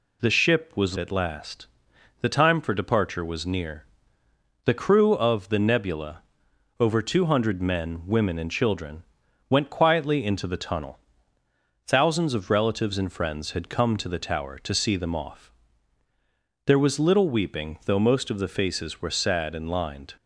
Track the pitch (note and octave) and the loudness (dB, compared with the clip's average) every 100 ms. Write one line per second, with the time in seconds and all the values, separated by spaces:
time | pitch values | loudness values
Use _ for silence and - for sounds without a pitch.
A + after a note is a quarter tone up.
0 | _ _ A2+ - E3 E3 - - G2 F2+ | _ _ 0 2 2 2 0 -2 -2 -2
1 | F2 F#2+ F2 D2+ - - - _ _ _ | -4 -2 -2 -6 -14 -18 -20 _ _ _
2 | _ _ A#2+ C#3 D#3+ E3 - F#2+ - A#2 | _ _ -2 4 4 4 0 -2 2 2
3 | F2+ - E2 E2 F2 F#2 E2 D#2 - _ | 2 -4 -6 -4 -2 -2 -4 -10 -18 _
4 | _ _ _ _ _ _ - - - G#3 | _ _ _ _ _ _ -2 -2 4 4
5 | G#3+ G#3 A#2 A2+ - G#2+ G#2 A#2+ G2 D#2 | 4 4 2 0 0 0 2 2 -2 -6
6 | D2+ D#2+ _ _ _ _ _ _ A2+ A2+ | -8 -12 _ _ _ _ _ _ 2 2
7 | G#2+ F3+ E3+ C#3 A2 F#2 F#2 F2+ E2 E2 | 0 0 2 2 2 0 0 -2 -4 -8
8 | F2 A2+ G2+ E2 E2 - A#2 F#2+ D2+ D#2 | 0 2 2 -2 -6 -2 0 -2 -6 -14
9 | - _ _ _ _ C3+ D3 - D#3+ E3 | -20 _ _ _ _ 0 2 2 4 4
10 | C#3+ D3 G#2 G2+ F#2 F2 - E2+ C#2 - | 2 0 0 -2 -2 -6 -4 -6 -6 -14
11 | _ _ _ _ _ _ _ _ - C3 | _ _ _ _ _ _ _ _ 0 4
12 | D#3+ D#3 D#3+ A#2+ F2+ G#2 A2 G#2 A2 G2 | 4 2 0 -2 2 2 2 0 -4 -2
13 | F#2 - E2 D2+ D2+ F2 E2+ - A#2+ G#2+ | -4 -2 -4 -4 -6 -8 -6 0 0 0
14 | F2+ E2+ - D#2+ C#2 C2+ - G2+ - F#2+ | -4 -6 -4 -6 -6 -12 -4 -2 0 -2
15 | E2+ E2 C#2 - - _ _ _ _ _ | -2 -4 -6 -14 -20 _ _ _ _ _
16 | _ _ _ _ _ _ - C#3 C#3+ C#3 | _ _ _ _ _ _ 4 4 4 2
17 | D#3+ G3 F#3 A#2 F2 D#2+ D2+ D#2+ - G2+ | 2 4 2 0 -2 -4 -8 -6 0 2
18 | A2+ C3 - G#2 F#2+ - F#2+ - D#2+ - | 4 2 0 -4 -4 -2 -2 -4 -8 -8
19 | E2 - G#2 F2 D#2 D#2+ D#2+ F2 D#2+ C#2 | -6 -4 -2 -2 -4 -6 -4 -4 -4 -8
20 | C#2 - | -18 -20